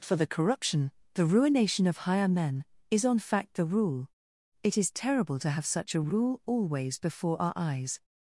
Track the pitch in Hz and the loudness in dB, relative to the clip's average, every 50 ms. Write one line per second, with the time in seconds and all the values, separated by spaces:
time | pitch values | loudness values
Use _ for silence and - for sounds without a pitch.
0 | - - 185 156 160 - - - 160 196 262 - - - - 151 139 139 - - | 0 0 0 0 0 0 0 0 2 2 0 0 -2 -2 0 0 -2 -2 -6 -12
1 | - _ _ - 170 156 185 233 277 302 285 262 220 190 - - 185 180 165 - | -20 _ _ 0 2 4 4 4 6 6 4 4 2 2 2 2 2 2 0 -2
2 | - 180 185 196 202 190 180 175 165 143 135 135 143 _ - - _ _ 220 214 | -2 0 0 2 2 2 2 0 0 -2 -2 -4 -8 _ -18 -20 _ _ 0 2
3 | 240 254 247 220 - - 220 202 202 _ _ - 170 160 185 220 220 175 135 127 | 2 2 2 0 0 0 -2 -2 -2 _ _ -4 -2 0 0 0 0 0 -2 -4
4 | 131 - _ _ _ _ _ _ _ _ _ _ - 208 - 214 190 - - - | -8 -10 _ _ _ _ _ _ _ _ _ _ -2 0 2 2 0 0 -2 -4
5 | - 254 277 262 190 151 139 131 - 156 143 160 151 - - - - - - 165 | -2 0 0 0 0 0 -2 -2 -2 -2 -2 -2 -4 -4 -4 -4 -4 -2 -2 -2
6 | 151 151 190 214 240 254 254 - _ - 240 240 208 165 147 135 131 131 131 - | 0 0 0 0 0 0 -2 -4 _ -2 -2 0 0 0 -2 -2 -2 -4 -6 -4
7 | - 170 - - - 170 165 - 180 170 - 180 170 156 139 131 127 131 - - | -4 -6 -4 -2 -2 -2 0 0 0 -2 -2 -2 -2 -2 -2 -2 -4 -6 -8 -10
8 | _ _ _ _ | _ _ _ _